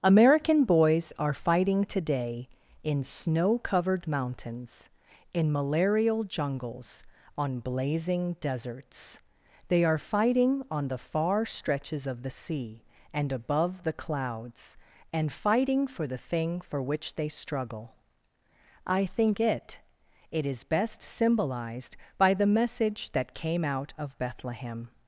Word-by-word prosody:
American 275 +10 +8
boys 160 -5 +5
are 150 -1 +1
fighting 185 +6 +3
today 130 -11 -2 0.4
in 145 -3 0
snow 170 - +1
covered 185 -4 0
mountains, 125 -4 -5 0.5
in 160 -3 +2
malarial 200 +11 +2
jungles, 130 - -6 0.3
on 140 -4 -2
blazing 165 +8 -1
deserts; 125 -2 -7 0.5
they 175 -1 +4
are 160 -1 +4
fighting 250 - +3
on 145 -2 -2
the 130 - -3
far 170 - 0
stretches 140 -7 -3
of 125 -3 -5
the 135 - -5
sea 125 -7 -4 0.3
and 145 -1 -1
above 155 +8 -1
the 160 - -1
clouds, 125 -7 -6 0.4
and 155 -3 -1
fighting 265 - +2
for 175 - -5
the 130 -2 -7
thing 170 +1 -2
for 145 -5 -5
which 150 +4 -4
they 155 -2 -2
struggle. 120 -7 -6 0.9
I 190 +1 +2
think 220 +2 +1
it 225 -1 0 0.5
it 155 -3 -2
is 135 -4 -4
best 195 +8 -1
symbolized 130 - 0 0.2
by 190 0 +6
the 205 +1 +4
message 225 -2 +1
that 125 -1 -1
came 165 +1 -2
out 140 0 -3
of 145 -3 -7
Bethlehem. 120 -1 -7
155 Hz, 125 wpm, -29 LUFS, 130-190 Hz, 0.9 s, American